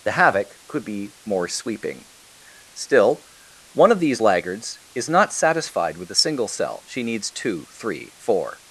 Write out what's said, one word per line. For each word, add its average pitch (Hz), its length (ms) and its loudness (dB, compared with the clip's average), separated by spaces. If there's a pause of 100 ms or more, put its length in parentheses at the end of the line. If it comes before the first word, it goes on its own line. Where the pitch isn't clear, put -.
The 104 80 -2
havoc 107 560 2
could 139 160 -6
be 101 300 -10 (120)
more 92 220 0
sweeping 78 600 -8 (680)
still. 131 520 4 (480)
One 175 180 6
of 208 80 2
these 135 220 0
laggards 98 600 0 (160)
is 127 140 -4
not 180 240 2
satisfied 127 640 -2
with 90 140 -12
a 101 40 -8
single 127 340 0
cell; - 380 -6
she - 160 -6
needs 117 280 -4
two, - 420 -6
three, 80 440 -8
four. 85 540 -2